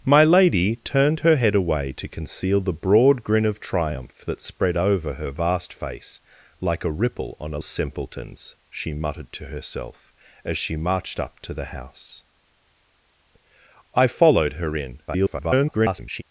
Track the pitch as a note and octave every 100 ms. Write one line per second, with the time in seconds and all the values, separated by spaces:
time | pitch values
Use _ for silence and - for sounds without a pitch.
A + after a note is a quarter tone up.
0 | C3+ D3 D#3 F3 F#3 G2+ F#2 A#2 - C#3
1 | C#3+ D#3 E3 D3 A#2 G2+ F2 D2+ C#2 -
2 | - - D#2 - F#2+ G2 F#2 D#2+ F#2+ G#2+
3 | C3+ B2+ G#2+ A2 A2 G2+ - F#2 D#2 C#2
4 | B1 - - D#2 - - F#2 E2+ F#2+ G2
5 | D2+ C2+ D2 C#2+ E2 F2+ - - C#2+ A#1+
6 | - - _ - _ _ F2+ E2 E2+ D#2
7 | A#2+ - B1 - D2+ D2+ - - D2+ C#2+
8 | C2+ - A1 - - _ _ - E2+ D2
9 | D#2 D2 C#2 - C#2 C#2+ - - A#1 -
10 | _ _ - _ - E2 - D#2+ E2 F#2
11 | - - C2+ _ - D2+ C2+ C2+ C2 -
12 | - - _ _ _ _ _ _ _ _
13 | _ _ _ _ _ _ _ _ _ -
14 | C3 - E3 G#2 D2+ C#2+ E2 D2+ C2+ B1
15 | - E2+ G2 C#2 D#2+ B2+ D3 G#2+ G2 F2+
16 | A#1 - -